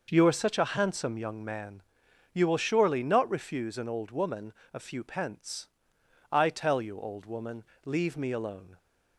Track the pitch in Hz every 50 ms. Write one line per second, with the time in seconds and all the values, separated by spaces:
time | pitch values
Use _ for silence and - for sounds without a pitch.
0 | _ - 160 165 165 170 160 - - 208 - - 175 - - 202 202 196 180 -
1 | - 123 113 110 113 110 110 110 107 110 110 107 104 101 101 101 _ _ _ _
2 | _ _ _ _ _ _ _ 180 175 165 165 160 - - 220 226 214 180 143 127
3 | 123 143 190 240 - - 202 147 - - 156 131 117 113 101 123 117 117 117 117
4 | 110 101 117 143 190 180 123 104 104 110 - _ - _ - 127 - - - 127
5 | 113 - - 185 180 127 101 - _ - - - - _ _ _ _ _ _ _
6 | _ _ _ _ _ _ - 147 156 160 151 - - 156 139 127 113 107 101 101
7 | 104 107 101 104 95 107 113 117 113 117 117 113 113 _ _ _ _ 139 139 170
8 | 175 170 - 151 139 127 123 117 113 107 98 92 95 92 92 _ _ _ _ _
9 | _ _ _